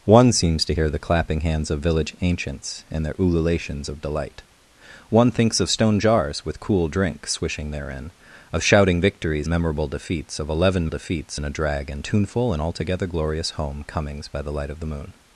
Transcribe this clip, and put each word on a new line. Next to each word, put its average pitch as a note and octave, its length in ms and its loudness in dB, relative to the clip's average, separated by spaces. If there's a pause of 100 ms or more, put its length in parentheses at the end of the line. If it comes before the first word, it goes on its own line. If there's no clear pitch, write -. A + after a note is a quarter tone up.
One A#2 260 8
seems E2 340 2
to D#2+ 80 -2
hear D#2+ 180 2
the C#2+ 160 -4
clapping D#2+ 360 0
hands D#2 280 0
of D2 140 -2
village D#2+ 380 0
ancients, - 680 -4
and D#2+ 160 -4
their D2+ 140 -6
ululations E2 720 0
of D2 100 -10
delight. D2 440 -8 (680)
One A#2 200 6
thinks A2+ 300 2
of F2+ 100 0
stone G#2+ 300 2
jars F#2+ 460 2
with - 160 -6
cool F2+ 260 0
drink E2 400 -2
swishing D2+ 440 -6
therein, C#2 420 -10 (400)
of E2+ 100 -2
shouting F#2 380 6
victories D#2+ 480 0
memorable E2 380 0
defeats, D2+ 540 -6
of D2+ 100 -6
eleven F2 380 2
defeats D2 540 -6
in D2 100 -6
a D2 60 -4
drag, D2 400 -4
and C#2+ 120 -8
tuneful G#2+ 520 0
and D2+ 80 -2
altogether F2+ 420 -4
glorious D#2+ 460 -2
home D2 360 -6
comings D2 400 -6
by D2 140 -8
the D2 120 -8
light C#2+ 180 -6
of D2+ 100 -12
the D#2+ 60 -6
moon. D2 260 -10 (240)